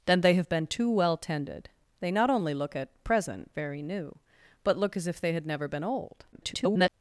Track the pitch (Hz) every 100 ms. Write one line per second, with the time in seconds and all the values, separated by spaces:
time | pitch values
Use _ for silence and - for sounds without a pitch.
0 | - 180 180 180 170 165 160 - 233 214
1 | 175 165 - 151 139 71 - _ _ _
2 | 180 196 247 254 160 143 143 139 135 _
3 | - 226 160 92 - - 147 143 147 202
4 | 147 - _ _ - _ - 185 202 196
5 | 170 165 170 165 156 147 147 147 180 254
6 | - - - - - - 196 196 180 _